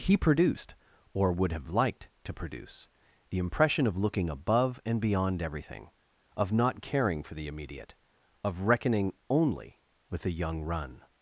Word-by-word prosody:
He 195 +2 +5
produced, 165 +1 +3 0.4
or 95 -1 +3
would 90 0 +1
have 80 -5 -7
liked - - 0
to - - -8
produce, - - -10 0.4
the 95 - -3
impression 140 - +3
of 105 -6 +1
looking 95 -3 0
above 120 - +1
and 115 0 +1
beyond 95 -4 +1
everything, 75 -2 -8 0.5
of 105 0 0
not 120 +3 +3
caring 105 - 0
for 80 +1 -14
the 75 -1 -7
immediate, 75 -1 -11 0.5
of 95 -2 -2
reckoning 110 -3 +3
only 145 - +1 0.3
with - - -6
the - - -1
young 80 -2 -4
run. 75 -6 -5
95 Hz, 155 wpm, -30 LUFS, 80-120 Hz, 0.5 s, He